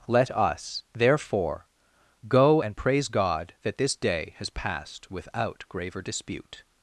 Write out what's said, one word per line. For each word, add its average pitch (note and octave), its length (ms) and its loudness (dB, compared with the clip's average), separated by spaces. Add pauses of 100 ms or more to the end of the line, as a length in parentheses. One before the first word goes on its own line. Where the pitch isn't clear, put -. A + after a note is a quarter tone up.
Let A#2+ 240 4
us, - 520 -2 (100)
therefore, A2 720 2 (600)
go C#3+ 360 6
and G#2+ 160 -6
praise C#3 320 0
God F2 540 -2
that - 160 -4
this C#3 180 0
day F2 420 -2
has F#2+ 120 -8
passed - 600 -8
without F#2+ 580 -6
graver F#2 340 -8
dispute." - 640 -10 (180)